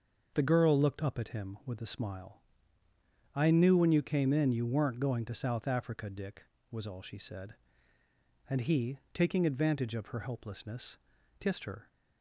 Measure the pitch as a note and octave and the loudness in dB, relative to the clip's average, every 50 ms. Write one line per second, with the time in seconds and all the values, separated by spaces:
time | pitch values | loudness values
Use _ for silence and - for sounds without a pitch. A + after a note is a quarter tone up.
0 | _ _ _ _ _ _ _ - C#3 C3+ D#3+ E3+ E3 D#3+ D3 C#3 C#3+ C#3+ - - | _ _ _ _ _ _ _ -2 2 4 4 6 6 6 6 6 4 2 2 0
1 | D#3 C#3 - - A2+ - - A2 G2 F#2+ G2 - - C3 A#2+ A2 A#2 - - - | -4 -4 -2 -4 -8 -6 -6 -6 -6 -6 -10 -10 -8 -10 -8 -6 -6 -8 -6 -4
2 | A#2+ G2+ F#2+ F#2 F#2 F#2+ G#2 _ _ _ _ _ _ _ _ _ _ _ _ _ | -4 -4 -4 -8 -12 -16 -20 _ _ _ _ _ _ _ _ _ _ _ _ _
3 | _ _ _ _ _ _ _ C#3 D3+ D#3+ E3 E3 F3 F#3 F#3 F3 E3+ E3 D#3+ D3+ | _ _ _ _ _ _ _ 2 4 6 6 8 8 6 6 6 6 6 4 4
4 | C3 - D#3 C#3+ C3+ C3 C#3+ D#3 D3 C3 B2 A#2 A#2 A#2+ B2+ D3 D3+ C3+ A2+ A#2+ | 2 2 0 0 2 2 2 4 2 2 2 0 0 0 0 2 0 0 -2 -2
5 | C#3 C#3 B2+ A#2 A2+ - A#2 - - C3 A#2+ A#2 - C3 B2+ B2 - - A#2+ - | -2 -2 0 -2 -4 -4 -6 -4 -4 -2 -4 -2 -2 -2 -4 -4 -4 -6 -10 -8
6 | - G2+ G2 G2 G2 G2 - - - _ _ _ _ _ A#2 A2+ G2+ G#2+ F#2 F#2 | -8 -10 -8 -8 -10 -10 -12 -16 -20 _ _ _ _ _ -10 -8 -8 -8 -10 -12
7 | G2 - - G#2 - - G2 F#2+ F#2+ G#2 A2+ _ _ _ _ _ _ _ _ _ | -12 -12 -12 -12 -12 -12 -10 -12 -12 -14 -16 _ _ _ _ _ _ _ _ _
8 | _ _ _ _ _ _ _ _ _ - C3+ E3+ A#2 C#3 E3 C3+ A#2 B2 C#3 - | _ _ _ _ _ _ _ _ _ -4 -4 -2 0 0 0 0 0 -4 -8 -12
9 | _ _ _ - F3 E3+ - F#3 F3 D#3+ C3+ B2 D#3 D#3 D#3 C#3 C3 G#2+ A2+ A2+ | _ _ _ 0 0 2 2 0 0 0 0 0 0 0 0 0 -2 -4 -4 -8
10 | G#2+ - - A#2+ F#2+ B2+ A#2+ - - G#2+ F#2+ - - G#2+ A2+ A#2+ - - - _ | -8 -6 -8 -8 -6 -8 -10 -10 -10 -12 -12 -10 -10 -10 -10 -8 -10 -10 -12 _
11 | _ _ _ _ _ _ _ _ - - F#3 - - G#2 F#2+ G2+ - _ _ _ | _ _ _ _ _ _ _ _ -6 -4 -4 -4 -8 -10 -12 -12 -16 _ _ _
12 | _ _ _ _ | _ _ _ _